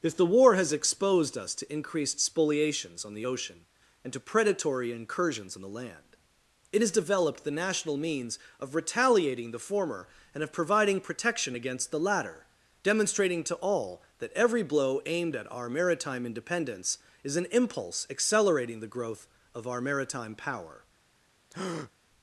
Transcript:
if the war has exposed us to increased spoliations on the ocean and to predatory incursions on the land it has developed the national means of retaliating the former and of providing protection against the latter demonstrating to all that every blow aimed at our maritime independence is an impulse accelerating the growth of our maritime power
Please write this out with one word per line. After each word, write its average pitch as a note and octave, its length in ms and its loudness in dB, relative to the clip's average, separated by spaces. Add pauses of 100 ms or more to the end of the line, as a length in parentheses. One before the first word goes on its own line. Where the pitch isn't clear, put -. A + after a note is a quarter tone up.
if D#3+ 160 -2
the F#3 80 6
war A3+ 300 10
has E3+ 180 2
exposed E3+ 640 2
us G2+ 160 -6
to - 200 -8
increased D3+ 440 -4
spoliations D3+ 880 0
on G#2 80 -12
the G#2+ 140 -6
ocean B2 420 -8 (380)
and B2+ 80 -8
to C3+ 80 -8
predatory D#3+ 720 0
incursions A#2 640 -4
on F#2+ 60 -14
the G2 60 -12
land G#2 460 -14 (560)
it G#3 100 4
has G#3+ 120 2
developed F3 500 2
the D3 80 -4
national D#3+ 460 -2
means C#3+ 420 -4 (220)
of C3+ 140 -8
retaliating D#3+ 760 2
the A#2 80 -10
former D#3 480 -4 (260)
and D3 80 -8
of D3+ 120 -6
providing G3 480 2
protection G3 560 -4
against B2+ 360 -6
the D#3 80 -2
latter E3+ 460 -2 (380)
demonstrating F#3+ 640 2
to F3 120 -4
all C3+ 460 -2 (160)
that - 140 -10
every A3+ 320 2
blow C3+ 420 2
aimed E3 300 -2
at - 140 -10
our A#2+ 180 -8
maritime C#3+ 580 0
independence A#2+ 720 -4 (240)
is C#3 140 -4
an F3 160 0
impulse E3+ 580 0
accelerating C#3 680 2
the A2 80 -10
growth A2+ 400 -8 (260)
of A2+ 100 -10
our B2 160 -4
maritime B2+ 540 -4
power F2+ 500 -8 (1400)